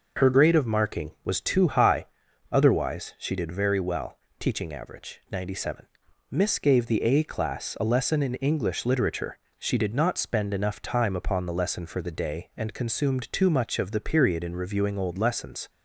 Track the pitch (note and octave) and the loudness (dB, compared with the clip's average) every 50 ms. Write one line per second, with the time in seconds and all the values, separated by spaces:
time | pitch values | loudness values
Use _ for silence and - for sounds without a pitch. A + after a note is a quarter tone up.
0 | _ _ _ - C3+ C3 B2+ C3+ D3+ E3 E3 D#3+ C3 A#2 A2 G#2+ G#2+ - - - | _ _ _ 2 2 6 6 6 6 6 6 4 2 2 2 2 0 0 -2 -6
1 | D2+ D#2 - _ _ - F#2+ - _ - - F#2+ F#2+ E2 - C3 A#2+ G#2 D#2 C#2 | -6 -6 -10 _ _ -4 -4 -2 _ 0 2 4 4 4 4 4 6 6 4 2
2 | - _ _ _ _ _ _ _ _ _ A2+ C3+ C#3+ C3+ G2+ D#2+ C#2+ C2 D2+ F2+ | -2 _ _ _ _ _ _ _ _ _ 2 4 6 6 4 4 0 -4 -6 -8
3 | - - - _ - - G2 F2+ F2 D#2+ F2 G2 G2+ G2+ G2+ G2 F2+ F2+ E2+ D#2 | -10 -14 -14 _ -6 -6 -4 -4 -4 -4 -2 -2 0 0 0 0 0 -2 -2 -4
4 | A#1+ G#1+ - _ _ _ _ _ - C#3 A2+ - F#2+ D#2+ D2+ C2 A1 - - - | -4 -8 -12 _ _ _ _ _ -2 -2 -2 -2 -6 -6 -8 -10 -10 -12 -14 -16
5 | - - - - _ _ - F#2 F#2 F#2 F#2+ - - E2+ D2 - - _ _ _ | -16 -16 -18 -18 _ _ -6 -6 -4 -6 -6 -4 -4 -6 -6 -6 -12 _ _ _
6 | _ _ _ _ _ _ B2+ D3 G3+ G#3+ - - - D3 C3+ B2 A#2 - A#2 G2+ | _ _ _ _ _ _ 0 0 0 0 0 0 4 4 4 4 4 2 0 0
7 | - A#2 C3 D3+ D#3 - - - E2 D2 C2+ - - - - - G#2 A2 A#2+ C3 | 2 2 2 2 0 0 -2 -2 -2 -2 -4 -6 -8 -12 -10 -6 -2 0 0 0
8 | B2+ - D#3 D3 C#3+ B2+ B2 - C3+ C#3+ D#3 D3+ A#2+ F#2+ - - - A#2+ C3 B2+ | 2 0 0 0 0 -2 -2 -2 0 -2 0 0 0 -2 -2 0 0 0 2 2
9 | A2 E2 - - - G#1 - _ _ _ _ _ - - - A2 A2 G#2 A2+ C3+ | 2 0 0 -2 -6 -8 -8 _ _ _ _ _ -4 -2 0 0 0 0 0 0
10 | D#3 F3+ - - - - - A2 G2+ G2+ G2+ F#2+ G2+ G#2 G2+ - - - - B2 | 0 0 0 -2 -6 -2 -2 -2 0 0 -2 0 0 -2 -4 -6 -8 -4 0 0
11 | A#2 G#2 F#2+ F2+ - - G#2 F#2 F#2 F2 E2+ F2+ F2+ - - - E2+ - - F#2 | 0 0 0 0 0 0 0 0 0 -2 0 -2 -2 -2 -2 -6 -8 -4 -6 -4
12 | E2 F2+ D#2+ - E2+ D#2 D2+ D#2+ - _ _ - A2+ A2 - - B2 A#2 - - | -4 -4 -4 -4 -4 -4 -4 -6 -8 _ _ -6 -6 -6 -4 -4 -4 -4 -2 0
13 | D3 C#3 C3 B2+ B2 - - - F#3+ F#3 D#3+ C3+ A2+ - - - G2+ F#2 G#2+ G#2+ | 0 0 0 0 -4 -6 0 2 2 4 4 2 0 -2 -2 -4 -4 -2 -2 -2
14 | - - - D#3+ C#3 G2+ E2+ E2 E2+ E2+ E2+ F2+ F2+ F#2 G2+ G2+ G2+ G#2 G2+ G2+ | -2 2 2 4 4 4 2 0 -2 -4 -4 -4 -4 -2 0 0 0 0 0 -2
15 | F#2+ F2+ E2 F#2 G#2+ A#2+ A#2 - - C#2 - - - - _ _ | -4 -4 -2 0 0 0 0 -2 -10 -10 -12 -14 -14 -14 _ _